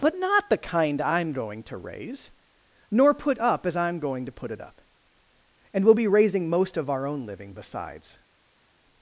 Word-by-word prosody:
"But 310 Hz, +5 st, +2 dB
not 400 Hz, +2 st, +2 dB
the -, -, +4 dB
kind 155 Hz, -4 st, -1 dB
I'm 165 Hz, +1 st, 0 dB
going 110 Hz, -6 st, -7 dB
to -, -, -12 dB
raise, 270 Hz, +3 st, -12 dB, 0.6 s
nor 265 Hz, +7 st, +6 dB
put 280 Hz, -3 st, -2 dB
up 235 Hz, -5 st, 0 dB
as 175 Hz, 0 st, -2 dB
I'm 175 Hz, 0 st, -1 dB
going 135 Hz, -4 st, -5 dB
to 135 Hz, -, -11 dB
put -, -, -11 dB
it -, -, -9 dB
up, -, -, -18 dB, 0.9 s
and 195 Hz, +1 st, +1 dB
we'll 220 Hz, -, +10 dB
be 225 Hz, 0 st, +1 dB
raising 200 Hz, -4 st, +3 dB
most 185 Hz, +2 st, 0 dB
of 155 Hz, -4 st, -4 dB
our 135 Hz, -1 st, -2 dB
own 140 Hz, -4 st, -6 dB
living 100 Hz, -1 st, -13 dB
besides. -, -, -12 dB
175 Hz, 185 wpm, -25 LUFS, 140-225 Hz, 0.9 s, we'll